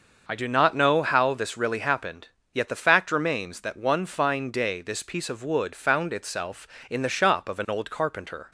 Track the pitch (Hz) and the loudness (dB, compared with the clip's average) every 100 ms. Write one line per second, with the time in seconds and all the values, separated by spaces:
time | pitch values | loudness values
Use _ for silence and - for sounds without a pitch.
0 | _ _ - 110 123 127 156 139 143 160 | _ _ -10 -6 0 4 4 6 4 4
1 | 151 135 131 131 107 117 117 113 135 135 | 4 4 4 0 -4 -2 -2 0 0 -2
2 | 90 82 - _ _ 123 117 120 165 175 | -4 -12 -20 _ _ -4 -4 0 4 4
3 | 180 156 160 127 90 85 107 - 120 156 | 4 0 0 -2 -6 -8 -10 -4 0 0
4 | 185 - 143 139 135 123 113 90 87 110 | -2 0 0 0 -2 -2 -2 -2 -6 -8
5 | - 175 - 117 143 156 92 - - 139 | -6 -8 -6 -8 -2 0 0 -2 2 2
6 | 170 104 - 104 90 101 - - - 123 | 2 -6 -6 -6 -6 -10 -18 -20 -6 -2
7 | 131 - 196 - - 95 104 104 113 - | -2 2 2 2 -2 -4 -2 -2 -4 -4
8 | 156 - 92 78 - | -4 -4 -10 -12 -12